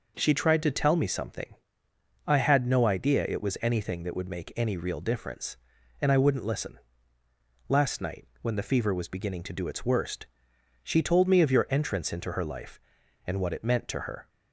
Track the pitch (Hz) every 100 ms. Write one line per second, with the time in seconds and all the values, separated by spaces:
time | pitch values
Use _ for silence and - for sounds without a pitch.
0 | _ - - 143 160 160 156 - 147 170
1 | 98 - 64 - - - _ _ _ _
2 | _ _ - 143 117 139 123 127 113 95
3 | 139 123 85 90 101 - 120 117 - 85
4 | 85 - 92 87 - - 117 92 90 78
5 | 95 123 - 60 - - _ _ _ _
6 | 143 135 139 135 98 107 - - _ _
7 | _ _ _ _ _ _ - 139 143 -
8 | 87 - - _ 117 104 - 131 107 92
9 | 85 95 104 90 - 92 85 - 120 123
10 | 76 - - _ _ _ _ _ - 165
11 | - 175 185 185 151 131 - 143 147 92
12 | - 87 90 87 80 65 57 - _ _
13 | _ _ - 95 90 82 113 123 - 71
14 | - - - _ _